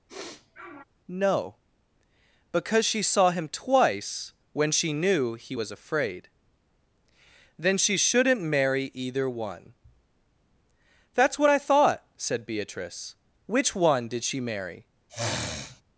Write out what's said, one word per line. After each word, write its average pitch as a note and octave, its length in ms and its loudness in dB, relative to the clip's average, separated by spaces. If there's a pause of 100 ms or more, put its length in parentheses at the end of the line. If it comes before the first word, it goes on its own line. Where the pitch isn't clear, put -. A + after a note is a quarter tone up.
(1080)
"No; F3+ 500 0 (920)
because G#3+ 340 0
she G#3+ 180 -2
saw F#3 280 4
him E3+ 180 -4
twice F#3 840 0 (200)
when D3+ 180 0
she D#3 220 0
knew D3 420 0
he A#2 200 -10
was A2+ 200 -4
afraid." G#2+ 580 -6 (1300)
"Then F#3 200 0
she F#3+ 200 0
shouldn't B3 440 2
marry C3+ 520 0
either C3 360 -4
one." A2+ 460 -8 (1400)
"That's C4+ 240 4
what D4 140 6
I C#4+ 100 4
thought," C4+ 480 4 (100)
said A#2 280 -4
Beatrice. G2+ 720 -8 (320)
"Which B3 280 0
one C#3+ 340 4
did A#2 140 -4
she C3+ 180 -4
marry?" G2+ 460 -8 (1120)